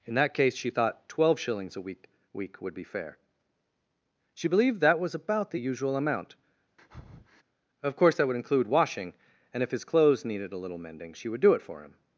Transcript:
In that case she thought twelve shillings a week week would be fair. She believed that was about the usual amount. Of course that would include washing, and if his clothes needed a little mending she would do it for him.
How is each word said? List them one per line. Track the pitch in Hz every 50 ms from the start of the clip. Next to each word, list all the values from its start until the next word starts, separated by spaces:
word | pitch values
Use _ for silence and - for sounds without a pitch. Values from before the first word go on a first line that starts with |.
| _
In | - 117
that | 127 147 139 -
case | - 139 127 -
she | - -
thought | 120 - 120 117 110 - _ _ -
twelve | - - 160 160 160 -
shillings | - - 113 101 95 90 -
a | 98
week | 90 95 92 _ - _ _ _ _ _
week | - 101 98 92 - -
would | 98 95 82
be | 92
fair. | 87 - - 101 85 76 - _ _ _ _ _ _ _ _ _ _ _ _ _ _ _ _ _ _ _ _ _ _ _
She | _ - -
believed | 165 160 202 240 262 233 190
that | 156 151 170 165
was | 180 165 -
about | 156 - - 214 214 202 -
the | - 127
usual | 120 131 127 117 135 135 135
amount. | 135 143 156 135 98 82 _ - _ _ _ _ _ _ _ _ _ _ _ - - - - - - - _ _ _ _ _ _ _ _ _ _ _
Of | - 143 135
course | - 180 170 -
that | - 147
would | 131 123
include | 120 120 - 143 131 120
washing, | 104 127 160 160 - - - 92 87 - _ _ _ _ _ _ _
and | - 123
if | 127 -
his | 131 113 -
clothes | - - 165 156 151 139 - -
needed | 117 107 98 101 90
a | 98 92
little | 92 90 87 85
mending | 85 82 80 80 85 85
she | 80 - - 117
would | 110 127
do | 165 208 160
it | -
for | - - 82 73 76
him. | 73 - _ _ _ _